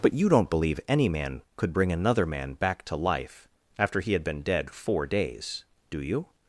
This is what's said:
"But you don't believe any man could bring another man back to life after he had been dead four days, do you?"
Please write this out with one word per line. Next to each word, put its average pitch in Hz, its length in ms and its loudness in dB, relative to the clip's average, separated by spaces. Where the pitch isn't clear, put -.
"But - 120 6
you 196 160 2
don't 123 200 6
believe 80 380 0
any 139 200 4
man 71 340 -2
could 90 180 -4
bring 92 200 2
another 95 340 2
man 69 280 -6
back 92 320 -2
to 82 100 -4
life 76 520 -2
after 104 220 0
he 101 140 0
had 82 100 0
been 73 180 -4
dead 78 300 -2
four 80 340 -2
days, 73 600 -4
do 78 120 -6
you?" 110 260 -4